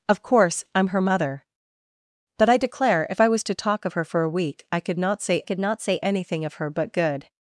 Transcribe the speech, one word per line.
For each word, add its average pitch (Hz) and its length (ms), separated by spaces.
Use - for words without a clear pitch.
Of 208 120
course 202 440
I'm 190 120
her 190 140
mother; 175 440
but 220 120
I 247 80
declare, 240 520
if 190 120
I 226 80
was 226 160
to 190 100
talk 208 300
of 180 80
her 165 120
for 165 180
a 160 80
week, 160 420
I 170 80
could 170 180
not 185 240
say - 200
could 180 160
not 202 220
say 190 220
anything 185 420
of 151 100
her 151 160
but 156 220
good." 151 340